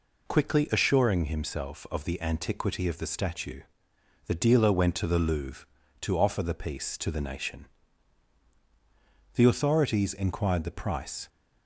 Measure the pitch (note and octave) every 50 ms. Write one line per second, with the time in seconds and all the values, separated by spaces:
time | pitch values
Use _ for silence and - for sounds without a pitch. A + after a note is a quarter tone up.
0 | _ _ _ _ _ _ - D#3 C#3 - - D3+ D3 - A2+ - - - C#3 C3+
1 | B2+ A2+ G2 F2+ D#2+ C#2 D#2 D#2 D#2 - - D#2 C#2+ C#2+ D2 - - - - D#2
2 | C#2+ F2 E2+ - E2 E2 E2 D#2 - - G#2 - - G#2 - - F2+ F2 D#2+ -
3 | E2 - - - G2 E2+ E2+ - - - C2 C2+ - _ _ _ _ _ _ _
4 | _ _ _ _ _ - F2+ E2+ - A2+ A#2+ A#2+ A2 G#2+ G2 F2 F2+ F2+ E2+ -
5 | - E2 F2 E2+ E2 D#2+ D#2+ D2 C#2 C2+ C2 - - _ _ _ _ _ _ _
6 | - - F#2 E2 F#2+ G2+ - - F2 E2 E2 - - E2+ C#2+ C2 - - - -
7 | - F#2 D#2 D#2 D2 C2+ C2+ C2+ - - - C#2 C#2 - _ _ _ _ _ _
8 | _ _ _ _ _ _ _ _ _ _ _ _ _ _ _ _ _ _ _ _
9 | _ _ _ _ _ _ _ - A#2+ B2 A2+ - - C#3+ D3+ D#3+ D3 - - G#2
10 | G2+ F2 - - G2 F#2+ - - G#2 G2 F2+ E2+ D#2+ - - - - G#2+ E2+ C#2
11 | C2+ - - - - - _ _ _ _ _ _ _